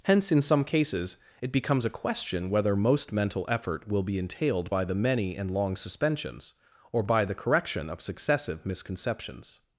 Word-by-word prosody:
Hence 195 -1 +5
in 150 -2 +7
some 145 0 +4
cases 145 - 0 0.2
it 125 +1 -5
becomes 135 -2 +2
a 115 - +1
question 90 +1 -3
whether 105 -1 +3
most 125 +4 +3
mental 100 -3 0
effort 115 -2 -2
will 100 -2 +1
be 100 0 -2
entailed 90 - -1
by 95 -1 +1
the 95 0 -3
many 105 -4 +1
and 100 -1 -4
long 100 0 0
suspensions, 150 +12 -3 0.4
or 115 -1 +1
by 110 +1 +4
the 100 0 -3
correction - - +1
of - - -8
successive 80 0 -1
misconceptions. 95 -1 -5
105 Hz, 170 wpm, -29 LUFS, 95-135 Hz, 0.4 s, in